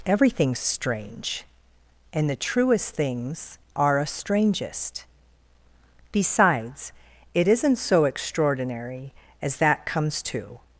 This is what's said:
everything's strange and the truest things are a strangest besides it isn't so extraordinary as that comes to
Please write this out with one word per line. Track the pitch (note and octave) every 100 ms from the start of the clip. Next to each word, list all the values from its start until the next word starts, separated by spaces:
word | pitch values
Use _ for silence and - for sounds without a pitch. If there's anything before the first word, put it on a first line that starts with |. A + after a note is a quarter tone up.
everything's | - G3+ C4+ - C#3 B2
strange | - - C3 A2 G#2 - - - - _ _ _ _ _ _
and | D#3 D3+
the |
truest | C#3 - B3 B3+ A3+ -
things | - C#3+ B2 B2 D#3+ - - _
are | - C#3+ C#3
a | C#3+
strangest | - - G3+ G#3+ F#3+ A2 - - - - _ _ _ _ _ _ _ _ _ -
besides | G#3 F#3 - F#3+ C3 A2+ C3+ - - - - -
it | F3 F3
isn't | A#3 D4 B3
so | - F3+
extraordinary | D3 - - - D3+ C3 B2+ A#2 A#2+ B2+ C3+ - - _
as | C#3 -
that | D#3 D3+ -
comes | D#3+ D3+ -
to | - B2 G2+ - _